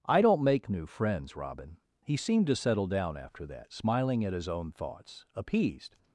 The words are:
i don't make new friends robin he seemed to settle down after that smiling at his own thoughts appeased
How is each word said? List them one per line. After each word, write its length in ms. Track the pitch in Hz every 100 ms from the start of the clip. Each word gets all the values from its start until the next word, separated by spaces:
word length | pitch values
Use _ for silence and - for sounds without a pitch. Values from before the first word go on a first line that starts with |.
| -
i 160 | 170
don't 200 | 226 175
make 280 | 139 139 -
new 160 | 95 78
friends 500 | - 107 90 67 73
robin 400 | 69 69 71 82 _ _ -
he 100 | 147
seemed 300 | - 226 170
to 100 | 127
settle 300 | 123 104 95
down 320 | 95 90 73
after 260 | 67 - 76
that 220 | 62 -
smiling 540 | - 110 120 131 120
at 80 | 101
his 160 | 92 87
own 240 | 85 82
thoughts 540 | - 73 90 - - _
appeased 600 | - - 220 143 - - _ _